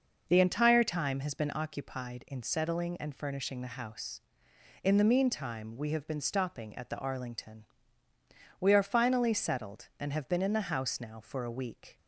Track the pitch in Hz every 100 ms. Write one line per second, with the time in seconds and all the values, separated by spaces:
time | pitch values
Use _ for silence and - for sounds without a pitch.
0 | _ _ _ 180 180 - 233 240 233 175
1 | 143 135 143 - 147 - 156 - - 135
2 | 123 123 - 131 - 160 160 170 175 175
3 | 151 - 143 139 - 127 123 127 113 110
4 | - - _ _ _ _ - - 190 202
5 | 208 254 262 - 127 113 110 117 151 156
6 | 135 151 - 196 185 - 107 - 127 -
7 | 135 131 123 117 - 110 - _ _ _
8 | _ _ _ - - _ 190 202 190 233
9 | 240 254 240 214 - 131 101 104 - _
10 | 143 147 135 175 196 214 180 147 131 -
11 | 113 110 - 135 120 117 127 117 - _